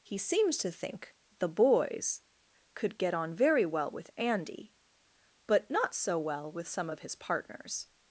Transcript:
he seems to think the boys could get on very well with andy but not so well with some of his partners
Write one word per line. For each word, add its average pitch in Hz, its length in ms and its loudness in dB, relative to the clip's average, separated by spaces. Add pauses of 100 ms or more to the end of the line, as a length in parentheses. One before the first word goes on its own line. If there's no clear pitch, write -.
he - 160 -8
seems 359 400 2
to 180 140 -2
think - 440 -10 (240)
the 180 100 2
boys 208 720 4 (520)
could - 240 -4
get 180 160 0
on 165 220 -2
very 262 300 4
well 156 260 0
with - 260 -12
andy 214 580 -4 (720)
but 208 220 4
not 381 240 0
so 175 240 -2
well 151 340 -4
with 170 160 -8
some 170 220 -4
of 156 100 -8
his - 160 -10
partners - 720 -6 (220)